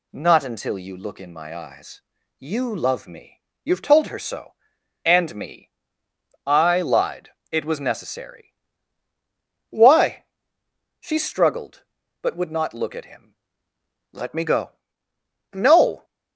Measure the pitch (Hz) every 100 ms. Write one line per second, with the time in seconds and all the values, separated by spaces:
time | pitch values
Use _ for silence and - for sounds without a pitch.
0 | _ 131 165 165 135 113 127 98 92 92
1 | 101 95 90 82 78 85 78 71 71 -
2 | _ _ _ _ 135 220 254 196 131 127
3 | - 82 62 _ _ _ - 175 - 302
4 | 208 113 - 82 - _ _ _ _ _
5 | 165 175 165 104 85 65 _ _ _ _
6 | _ _ _ _ - 147 170 180 160 113
7 | 82 69 - _ _ 160 147 147 135 113
8 | - - 62 - _ _ _ _ _ _
9 | _ _ _ _ _ _ _ 226 233 311
10 | 135 - _ _ _ _ _ _ _ _
11 | - 311 - - 165 117 73 - _ _
12 | _ _ - 170 170 160 156 117 110 101
13 | - - 107 _ _ _ _ _ _ _
14 | _ - 123 160 160 127 90 _ _ _
15 | _ _ _ _ _ 190 233 330 117 78
16 | _ _ _